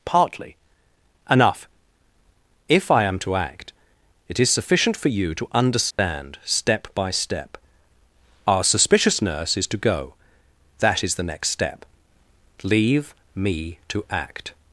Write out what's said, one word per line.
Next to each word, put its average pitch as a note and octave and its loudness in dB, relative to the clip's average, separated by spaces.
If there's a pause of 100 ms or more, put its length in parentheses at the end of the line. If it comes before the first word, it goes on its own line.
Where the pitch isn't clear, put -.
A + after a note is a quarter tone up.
"Partly." - 0 (720)
"Enough. B2+ 4 (960)
If F3 2
I A#2+ 6
am F#2+ 0
to F#2 -4
act - -6 (560)
it - -4
is B2 4
sufficient F#3 0
for - -2
you F#2+ 0
to - -8
understand G2 -2
step - -2
by F#2+ -2
step. - -6 (920)
Our F#2+ 4
suspicious - 2
nurse E2 -2
is F#2+ -2
to A2+ -6
go. D#2 -2 (640)
That G#2+ 2
is F#2 -4
the F2 -4
next D#2 -6
step. - -6 (760)
Leave A2 0 (200)
me E2+ -4 (100)
to G#2 -6
act." - -8 (200)